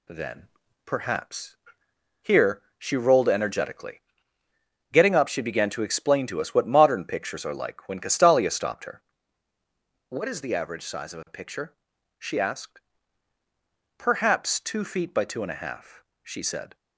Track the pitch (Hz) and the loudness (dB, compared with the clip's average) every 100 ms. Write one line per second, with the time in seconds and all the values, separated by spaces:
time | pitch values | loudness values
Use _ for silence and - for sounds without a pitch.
0 | - 80 69 57 - _ _ _ - 127 | -16 -10 -10 -10 -20 _ _ _ -6 -6
1 | 123 110 - - - _ - _ _ _ | -4 -6 -6 -16 -16 _ -20 _ _ _
2 | _ _ - 190 98 - _ _ - 135 | _ _ 2 4 4 0 _ _ -6 -2
3 | 117 131 120 101 107 98 78 - - - | 6 6 6 2 0 -2 -4 -6 -16 -16
4 | _ _ _ _ _ _ _ _ _ 147 | _ _ _ _ _ _ _ _ _ 4
5 | 196 175 139 - 117 110 101 117 104 - | 6 4 2 -2 -2 0 0 0 -4 -2
6 | - 143 127 85 - 120 107 143 151 110 | 2 2 0 -6 0 0 4 6 6 4
7 | 82 87 - 80 78 69 64 - - 95 | -4 -8 -8 -8 -8 -6 -8 -10 -12 -10
8 | 95 - 175 143 90 - 69 - - - | -4 4 6 6 2 -2 -6 -6 -14 -18
9 | _ _ _ _ _ _ _ _ _ _ | _ _ _ _ _ _ _ _ _ _
10 | _ 131 233 180 131 90 80 85 - 78 | _ -8 -8 -8 -4 -4 -4 -10 -10 -10
11 | 76 82 80 - 90 - 156 _ _ _ | -10 -14 -16 -16 -12 -10 -12 _ _ _
12 | _ _ - 104 98 135 - _ _ _ | _ _ -6 -2 -2 -4 -14 _ _ _
13 | _ _ _ _ _ _ _ _ _ _ | _ _ _ _ _ _ _ _ _ _
14 | - 226 220 185 - - - 214 202 190 | -2 2 2 2 0 -6 -4 -6 -4 -4
15 | 170 - 101 117 92 78 76 60 - - | -2 -2 -2 -6 -6 -6 -8 -10 -16 -20
16 | _ _ - 101 - 73 - - _ | _ _ -14 -8 -6 -8 -12 -20 _